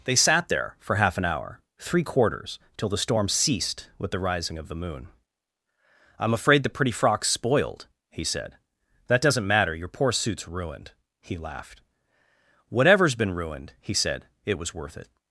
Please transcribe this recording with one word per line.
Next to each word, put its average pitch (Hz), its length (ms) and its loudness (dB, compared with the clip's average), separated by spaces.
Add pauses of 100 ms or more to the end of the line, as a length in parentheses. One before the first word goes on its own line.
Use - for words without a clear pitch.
They 127 120 -2
sat 165 340 4
there 62 300 -2
for - 160 -2
half 101 240 4
an 92 60 0
hour; 71 360 -4 (160)
three - 260 0
quarters; 104 540 0 (180)
till 110 140 -4
the 101 80 -2
storm 104 320 0
ceased - 720 -2
with 95 100 -4
the 101 80 -4
rising 87 400 -2
of 78 100 -12
the 82 140 -8
moon. 78 280 -8 (1080)
"I'm 110 160 0
afraid 143 300 4
the 123 120 -4
pretty 131 160 0
frock's 107 380 2
spoiled," - 580 0 (220)
he - 140 -8
said. - 340 -6 (480)
"That 123 160 2
doesn't 127 240 2
matter. 98 300 4
Your 85 200 -10
poor 131 160 2
suit's - 360 -4
ruined." 82 460 -10 (280)
He - 160 -8
laughed. 78 440 -12 (880)
"Whatever's 160 440 6
been 104 220 0
ruined," 80 440 -8
he - 140 -8
said, 69 320 -2 (180)
"it 101 140 -2
was 82 160 -8
worth 76 240 -12
it." - 140 -16 (200)